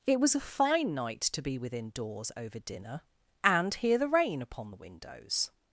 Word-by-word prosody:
It 265 -1 +4
was 295 0 +5
a - - +2
fine 280 - +1
night 120 -5 -5
to 155 - +1
be 140 -3 -4
within 120 -3 -8
doors 110 -1 -7
over 115 -1 -10
dinner, 115 - -11 0.4
and 195 0 +5
hear 235 +1 +3
the 285 +3 0
rain 325 - +2
upon 110 -3 -12
the 100 - -15
windows. 90 -3 -4
130 Hz, 190 wpm, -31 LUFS, -, 0.4 s, was